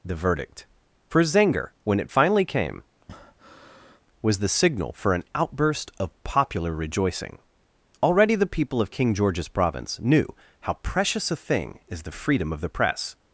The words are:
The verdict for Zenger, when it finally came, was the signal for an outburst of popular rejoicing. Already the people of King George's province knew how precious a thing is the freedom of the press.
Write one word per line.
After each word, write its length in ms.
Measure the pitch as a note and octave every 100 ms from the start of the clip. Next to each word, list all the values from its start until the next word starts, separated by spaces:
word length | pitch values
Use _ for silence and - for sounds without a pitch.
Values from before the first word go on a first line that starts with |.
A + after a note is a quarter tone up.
The 120 | F2+
verdict 520 | E2 F2+ D#2+ B1 - - _ _ _ _
for 120 | D#3+
Zenger, 480 | E3 F#3 G3+ C3 - _
when 160 | G#2 G2+
it 100 | -
finally 380 | - D#3+ G#3
came, 380 | F#3+ C3+ D#2 G1+ - _ - - - _ - - - - - _ _ _
was 200 | A2 G2
the 80 | G2+
signal 440 | - F3+ B2 C2
for 220 | - G#2
an 100 | F2+ -
outburst 560 | C#3+ D#3+ C3+ D#3 D3+ - _
of 120 | F2 _
popular 520 | - C#3 C#3 G2 E2+
rejoicing. 640 | D#2+ D#2+ G2+ F#2+ - - - _ _ _ _ _ _
Already 320 | D3 F3+ G#3+
the 120 | G#3+ F#3+
people 360 | - C#3 B2
of 80 | G2+
King 240 | - B2
George's 340 | G2 G2+ F2 D#2+
province 500 | - F2 C2+ A1+ -
knew 260 | A2+ D3 - - - _
how 140 | - -
precious 480 | - F3+ G3 A3 -
a 60 | D#3
thing 440 | - B2+ B1 - _
is 140 | E2
the 80 | E2
freedom 420 | - - C3+ D#2+
of 80 | D2+
the 80 | E2
press. 480 | - A2 - - - _